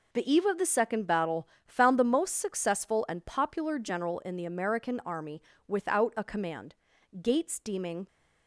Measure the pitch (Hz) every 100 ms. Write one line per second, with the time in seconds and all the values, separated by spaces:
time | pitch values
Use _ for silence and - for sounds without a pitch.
0 | _ 240 240 302 392 339 370 - 226 220
1 | 180 165 165 165 - _ _ - 247 262
2 | 240 254 381 - 403 - 220 202 - 220
3 | - 175 - - 285 - 311 294 214 175
4 | 175 175 185 180 170 175 190 226 247 247
5 | 170 165 156 151 _ _ - 196 - 208
6 | 233 - 202 208 180 139 120 - _ _
7 | _ 185 233 285 330 - - 190 175 170
8 | 190 _ _ _